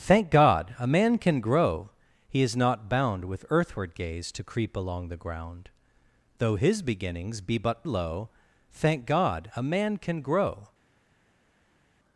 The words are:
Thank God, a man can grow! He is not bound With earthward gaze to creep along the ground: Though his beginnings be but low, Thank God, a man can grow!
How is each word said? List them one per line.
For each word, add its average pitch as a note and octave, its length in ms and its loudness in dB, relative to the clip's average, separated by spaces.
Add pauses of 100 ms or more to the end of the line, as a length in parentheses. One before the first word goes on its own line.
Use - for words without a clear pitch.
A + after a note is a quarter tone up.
Thank F#3+ 280 4
God, B2+ 480 6
a B2 80 -2
man G#3 320 4
can D3+ 220 2
grow! G#2 500 0 (380)
He C3+ 120 0
is A#2+ 140 2
not B2 340 0
bound A#2 360 0
With F#2 240 -8
earthward C3 460 -2
gaze E2+ 360 -6
to - 140 -10
creep - 320 -4
along F2+ 320 -6
the E2+ 100 -10
ground: E2+ 520 -10 (640)
Though A2+ 180 0
his G3 280 0
beginnings G2 580 -6
be A#2 160 -2
but A2+ 280 -2
low, F#2 440 -4 (420)
Thank D3+ 340 0
God, C3+ 520 0
a A#2+ 60 -4
man G3 340 -2
can E3 240 -6
grow! C3+ 480 -2 (1500)